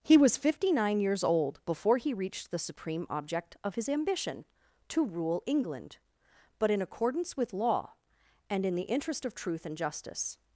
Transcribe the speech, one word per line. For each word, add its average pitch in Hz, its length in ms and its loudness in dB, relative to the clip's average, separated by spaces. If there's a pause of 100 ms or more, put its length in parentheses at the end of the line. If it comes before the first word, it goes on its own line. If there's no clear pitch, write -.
He 320 140 10
was 285 200 8
fifty 320 340 0
nine 208 280 2
years 196 240 0
old 160 420 2
before 202 320 2
he 262 160 -2
reached 190 380 -6
the 175 80 -4
supreme 165 500 -6
object 151 540 -6
of 196 120 -4
his 226 120 -4
ambition, 302 580 -2 (440)
to 320 160 2
rule 170 400 -2
England; 180 540 -2 (580)
but 214 140 2
in 208 100 2
accordance 254 560 -4
with 254 160 -2
law, 190 400 0 (560)
and 190 160 0
in 185 80 0
the 175 160 -4
interest 285 360 -4
of 233 100 -6
truth 165 280 -4
and 156 140 -8
justice. - 640 -6 (160)